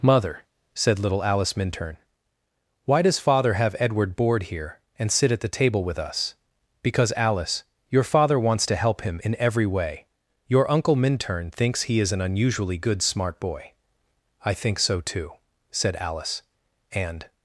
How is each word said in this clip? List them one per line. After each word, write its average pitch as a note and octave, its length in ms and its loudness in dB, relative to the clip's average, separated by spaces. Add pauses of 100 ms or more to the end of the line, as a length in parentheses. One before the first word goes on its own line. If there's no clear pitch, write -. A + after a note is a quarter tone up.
"Mother," B2+ 420 4 (300)
said G#2 260 2
little G2 240 0
Alice G2+ 320 0
Minturn, E2+ 420 -6 (880)
"why D3 180 2
does F#3 160 2
father C3 340 4
have G#2+ 260 0
Edward G#2+ 360 0
board A#2 280 2
here, D#2 360 -10 (180)
and G#2+ 140 -2
sit C3+ 200 2
at A#2 100 -2
the G#2+ 80 -4
table G#2+ 340 0
with F2 160 -4
us?" - 360 -6 (460)
"Because, A#2+ 340 2
Alice, G#2+ 480 -2 (260)
your B2+ 140 4
father D3+ 360 4
wants A2+ 260 2
to G2+ 100 0
help G#2+ 260 0
him E2+ 220 -4
in A2 140 -2
every A2+ 300 2
way; F2 380 -4 (420)
your B2+ 220 4
uncle D3+ 260 4
Minturn A2+ 540 0
thinks A#2+ 340 0
he A2+ 160 2
is G2 120 2
an F#2+ 100 -2
unusually F#2+ 560 0
good, F#2+ 240 -2
smart F2+ 380 -4
boy." E2 320 -8 (720)
"I G#2+ 100 0
think G#2 260 -2
so F#2 200 0
too," E2 340 -8 (380)
said - 240 -2
Alice, E2 460 -6 (500)
and E2 360 -6 (160)